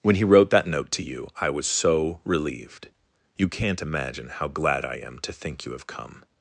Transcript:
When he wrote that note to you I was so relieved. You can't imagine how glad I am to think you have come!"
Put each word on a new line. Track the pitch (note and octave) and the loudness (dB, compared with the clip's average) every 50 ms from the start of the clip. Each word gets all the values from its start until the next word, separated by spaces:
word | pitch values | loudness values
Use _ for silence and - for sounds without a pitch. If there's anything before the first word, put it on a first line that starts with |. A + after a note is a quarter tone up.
| - | 4
When | G#2 G2+ | 4 4
he | F#2+ A2 | 4 6
wrote | G2 G2 G2 G2+ F#2+ | 8 10 10 10 8
that | - G2+ - | 4 2 2
note | F2+ D#2 C#2+ C2 - | 2 -4 -4 -2 -4
to | - - - | -6 -6 -6
you | C2 C2 B1 A#1+ - _ - | -8 -10 -10 -12 -14 _ -4
I | E2 D2+ | -4 -4
was | C#2+ D2 C#2+ | -2 -2 -4
so | - - - - F2 D#2+ D#2+ D#2 D#2+ E2+ E2+ _ | -2 -4 0 2 2 2 4 2 -2 -4 -6 _
relieved. | G2 F2+ D#2 D2+ D2 C2 - - - - - - - _ _ _ _ _ _ _ _ _ | -2 0 0 0 -4 -6 -8 -16 -18 -20 -20 -20 -20 _ _ _ _ _ _ _ _ _
You | - F#2+ F2 | -2 -2 -2
can't | - - A2 G#2 F#2 - | 0 -2 -2 -2 -2 -2
imagine | D#2 D2+ D#2 D2 C2 B1+ B1+ B1+ A#1+ B1 | -4 -4 -4 -4 -4 -6 -8 -10 -12 -12
how | - - D2 | -8 -6 -6
glad | C#2+ C#2 D2+ D#2 D2+ C#2+ C2+ C2+ | -6 -4 0 0 0 0 0 -2
I | C2 B1 | -6 -8
am | A#1+ - A#1+ B1 B1 | -10 -12 -14 -14 -12
to | - - - | -12 -12 -12
think | - - D#2+ D2 C#2+ - | -10 -10 -10 -10 -10 -12
you | A#1+ | -12
have | A#1+ - - | -12 -12 -14
come!" | - - - A#1 A#1 - - - _ _ _ | -14 -14 -14 -14 -14 -18 -20 -20 _ _ _